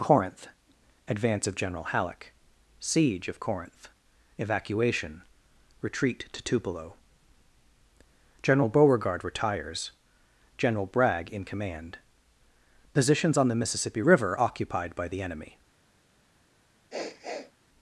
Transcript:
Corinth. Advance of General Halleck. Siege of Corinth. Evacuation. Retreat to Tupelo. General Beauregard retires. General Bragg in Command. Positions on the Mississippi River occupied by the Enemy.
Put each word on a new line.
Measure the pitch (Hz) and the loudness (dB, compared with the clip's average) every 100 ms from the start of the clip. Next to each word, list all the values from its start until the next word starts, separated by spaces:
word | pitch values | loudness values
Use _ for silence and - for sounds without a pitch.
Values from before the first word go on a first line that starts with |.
Corinth. | - 139 92 - - _ _ _ _ _ - | 6 4 4 -8 -20 _ _ _ _ _ -6
Advance | 110 117 104 | -2 0 0
of | - | -2
General | 92 95 87 | -4 -6 -6
Halleck. | 82 117 87 - - _ _ _ _ _ | -4 -2 -2 -8 -20 _ _ _ _ _
Siege | - 160 151 92 - | -2 2 2 0 -8
of | - | -8
Corinth. | - 95 82 _ - _ _ _ _ - | -6 -6 -8 _ -20 _ _ _ _ -8
Evacuation. | 107 104 - 104 120 - 80 78 - _ _ _ _ _ | -2 -2 -2 0 0 0 -6 -14 -20 _ _ _ _ _
Retreat | 107 - 135 117 - | -8 -2 -2 -2 -12
to | - | -12
Tupelo. | - 120 101 85 80 - _ _ _ _ _ _ _ _ _ _ _ _ _ _ | -2 -2 -2 -8 -12 -18 _ _ _ _ _ _ _ _ _ _ _ _ _ _
General | - 139 113 | 2 4 4
Beauregard | 147 147 120 101 87 90 | 6 6 6 2 -4 -6
retires. | - 110 101 76 82 - _ _ _ _ _ _ - | -4 -2 -2 -6 -10 -12 _ _ _ _ _ _ -2
General | 127 110 98 | 0 0 -2
Bragg | 123 123 87 85 | 2 2 2 -6
in | 104 | -10
Command. | 95 101 101 80 82 - _ _ _ _ _ _ _ _ _ | -8 -8 -8 -8 -14 -18 _ _ _ _ _ _ _ _ _
Positions | 151 127 147 170 143 | 0 4 4 4 4
on | 127 | 4
the | 113 | 2
Mississippi | 113 - - 110 | -2 -4 -4 0
River | 127 180 101 95 | 6 6 4 0
occupied | 120 - 104 95 87 | 0 0 -4 -4 -6
by | 85 87 | -6 -6
the | 92 | -6
Enemy. | 92 80 78 - _ _ _ _ _ _ _ _ _ _ _ _ _ - - - - - 269 _ _ _ | -6 -8 -12 -20 _ _ _ _ _ _ _ _ _ _ _ _ _ -12 -12 -12 -12 -12 -12 _ _ _